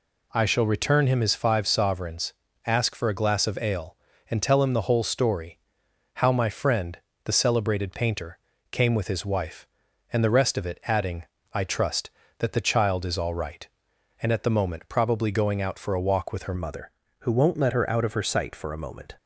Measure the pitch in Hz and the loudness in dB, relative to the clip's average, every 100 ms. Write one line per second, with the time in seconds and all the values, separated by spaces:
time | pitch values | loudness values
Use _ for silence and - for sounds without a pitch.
0 | _ _ _ 120 107 - 110 107 - 147 | _ _ _ 0 2 2 2 2 2 4
1 | 135 131 110 - 117 110 98 - 101 90 | 4 2 2 0 2 2 0 0 0 0
2 | 87 85 - _ _ _ - 113 120 - | -6 -8 -10 _ _ _ -2 0 0 -2
3 | 117 101 107 104 - 101 113 92 80 _ | -2 0 0 2 -2 -2 -4 -4 -6 _
4 | _ _ _ 113 - 139 135 120 101 120 | _ _ _ -4 2 2 4 0 2 0
5 | 110 - 123 92 82 - _ _ _ _ | 0 0 0 0 -6 -16 _ _ _ _
6 | _ - 127 127 113 - 139 117 87 - | _ 2 2 4 0 0 0 2 -2 -10
7 | _ _ - - 123 120 107 104 98 - | _ _ -2 0 2 2 0 -2 -2 0
8 | 117 107 82 - _ _ _ - 120 117 | -2 -2 -8 -14 _ _ _ 2 4 4
9 | - 92 101 95 82 - - _ _ _ | 0 -4 -2 -2 -4 -10 -20 _ _ _
10 | _ 113 113 123 127 - 87 - - 110 | _ 0 4 4 2 -2 -6 -8 -2 -2
11 | 95 85 - _ _ 104 95 - 90 - | 0 -6 -12 _ _ -4 -4 -2 -2 -2
12 | - _ _ _ 113 120 - 120 104 92 | -8 _ _ _ -2 -2 0 2 2 0
13 | 90 87 85 85 76 - - _ _ _ | -2 -4 -4 -4 -6 -10 -20 _ _ _
14 | _ _ 113 113 120 110 95 82 - - | _ _ -2 0 2 2 0 -4 -4 0
15 | 117 110 110 101 104 101 95 - - 92 | 0 0 0 2 0 0 -2 -4 -4 -2
16 | 95 95 - 95 - 92 80 - - _ | 2 0 -2 -8 -6 -6 -6 -8 -14 _
17 | _ _ - 117 156 160 131 120 - 117 | _ _ -2 2 2 4 0 0 0 0
18 | 110 110 - 107 76 - 78 78 73 - | 0 -2 -2 -2 -4 -8 -8 -6 -8 -12
19 | - - | -16 -20